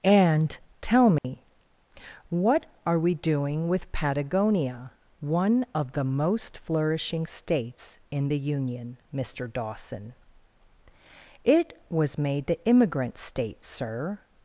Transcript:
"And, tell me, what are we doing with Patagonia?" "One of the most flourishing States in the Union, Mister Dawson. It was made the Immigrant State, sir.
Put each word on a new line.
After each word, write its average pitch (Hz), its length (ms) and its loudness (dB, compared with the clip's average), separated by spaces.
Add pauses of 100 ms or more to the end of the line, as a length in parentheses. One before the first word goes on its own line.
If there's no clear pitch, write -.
"And, 175 540 6 (240)
tell 240 300 6
me, 131 320 -2 (840)
what 208 360 2 (220)
are 170 100 2
we 170 160 2
doing 151 540 -2
with 180 240 -2
Patagonia?" 143 1000 0 (280)
"One 185 440 0 (120)
of 147 160 -2
the 143 120 -2
most 143 540 -2
flourishing 160 680 -2
States - 720 -6 (100)
in 139 200 -2
the 147 100 -2
Union, 127 580 -4 (160)
Mister 131 340 -6
Dawson. 110 680 -8 (1300)
It 320 300 4 (160)
was 156 280 0
made 143 300 -2
the - 180 -4
Immigrant 180 540 2
State, - 480 -6
sir. 135 560 -6 (240)